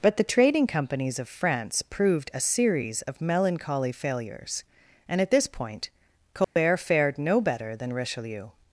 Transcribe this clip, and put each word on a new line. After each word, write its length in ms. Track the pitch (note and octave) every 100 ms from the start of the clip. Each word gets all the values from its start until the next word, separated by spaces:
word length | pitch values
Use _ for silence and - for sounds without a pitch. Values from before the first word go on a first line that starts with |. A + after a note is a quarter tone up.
But 160 | G3+ G#3
the 60 |
trading 420 | G#3+ - C4 D#4
companies 540 | C4 D#3+ C3+ C3+ C3 B2
of 100 | B2
France 540 | - F3+ B2+ G#2+ -
proved 480 | - - G3+ E3 C#3
a 60 | F3
series 640 | - - A#3+ D#3+ A#2 A2
of 180 | - B2+
melancholy 720 | E3 F3 F#3+ F3 - C#3 B2+
failures, 720 | B2 C#3+ B2 A2+ - - - - _ _ _ -
and 140 | F3+
at 100 | F#3+
this 180 | C4+ -
point 420 | - A2+ G#2+ - _ _ _ _
Colbert 440 | - F#3+ E3+ D#3+ F3+
fared 400 | - D#3+ C#3+ C#3
no 240 | D3+ A3
better 340 | G3 A#2 A2
than 160 | A2 B2
Richelieu. 580 | B2 B2 - A2+ G#2 G#2 _ _